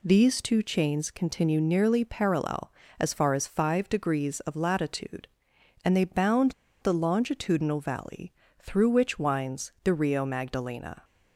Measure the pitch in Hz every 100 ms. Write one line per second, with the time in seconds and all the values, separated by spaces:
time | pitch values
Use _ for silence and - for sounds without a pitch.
0 | 170 196 247 - - 220 - - 151 151
1 | 151 - 165 - 165 156 156 175 220 233
2 | 240 - 202 170 - - - _ - -
3 | 160 - 143 135 - - 156 170 202 208
4 | 175 151 143 - - 151 170 185 156 -
5 | - - - _ _ _ _ _ 175 185
6 | 185 - 196 240 262 - _ _ - 170
7 | 165 190 247 294 - 165 151 147 143 127
8 | - - - _ _ _ - 190 233 240
9 | 254 - 147 135 131 131 - _ 190 165
10 | 147 139 135 131 127 131 123 120 82 -
11 | _ _ _